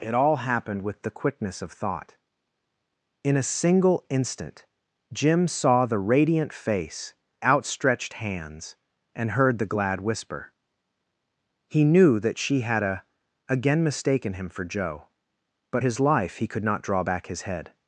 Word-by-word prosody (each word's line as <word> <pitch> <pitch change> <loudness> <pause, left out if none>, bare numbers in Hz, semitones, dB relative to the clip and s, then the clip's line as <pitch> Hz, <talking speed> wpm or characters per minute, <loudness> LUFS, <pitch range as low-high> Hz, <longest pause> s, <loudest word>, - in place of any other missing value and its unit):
It 115 +2 -4
all 145 +5 +4
happened 120 -5 -3
with 105 0 -8
the - - -5
quickness - - -5
of - - -10
thought. - - -7 1.1
In 140 0 +2
a 135 - +1
single 180 +5 +3
instant 130 -3 -4 0.5
Jim 165 +5 +3
saw 125 -4 +3
the 115 -4 -1
radiant 150 +9 +3
face, 95 -8 -5 0.3
outstretched - - +2
hands, 85 -8 -9 0.4
and 115 -2 -4
heard 130 -3 +3
the 115 - -2
glad 95 -2 -1
whisper. 110 +3 -6 1.2
He 155 -1 +3
knew 155 - +7
that 115 - -2
she 140 -2 0
had 110 -2 0
a 95 -2 -3 0.5
again 140 +5 +2
mistaken 135 -7 -1
him 95 -1 -8
for 95 +2 -8
Joe; 85 -4 -6 0.6
but 125 0 -1
his 125 -2 -1
life 150 +3 +2
he 115 - -3
could 110 0 -6
not 105 -1 0
draw 95 -2 -1
back 90 -1 -3
his - - -8
head. - - -8
120 Hz, 150 wpm, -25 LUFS, 100-140 Hz, 1.2 s, knew